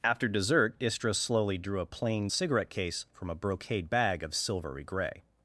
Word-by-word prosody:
After 120 +1 +3
dessert 105 +1 +4
Istra 115 -2 +1
slowly 105 -2 +2
drew 100 +2 -3
a 90 - -2
plain 110 +3 -2
cigarette 140 - +2
case 90 -4 -3
from 90 -2 -8
a - - -5
brocade 95 0 -3
bag - - +3
of - - -6
silvery 75 -7 -2
gray. - - -4
100 Hz, 175 wpm, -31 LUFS, 90-115 Hz, -, dessert